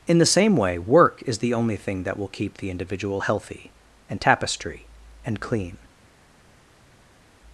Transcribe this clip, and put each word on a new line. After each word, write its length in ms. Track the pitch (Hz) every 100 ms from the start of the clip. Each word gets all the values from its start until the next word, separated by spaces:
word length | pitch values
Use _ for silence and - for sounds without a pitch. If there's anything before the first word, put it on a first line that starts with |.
| -
In 100 | 170
the 80 |
same 320 | 151 175 220 165
way 220 | 95 87
work 420 | 92 156 156 -
is 140 | - 107
the 140 | 120
only 240 | 117 117 101
thing 260 | - 95
that 140 | 92 92
will 100 | 98
keep 300 | - 101 -
the 120 | 98
individual 520 | 90 90 95 101 98
healthy 520 | 95 107 - - - _ _ _ _
and 120 | 98
tapestry 680 | 135 123 127 - 85 - - - - -
and 160 | - 104
clean. 400 | - 113 87 95 - _ _ _ _ _ _ _ _ _ _ _ _ _ _ _ -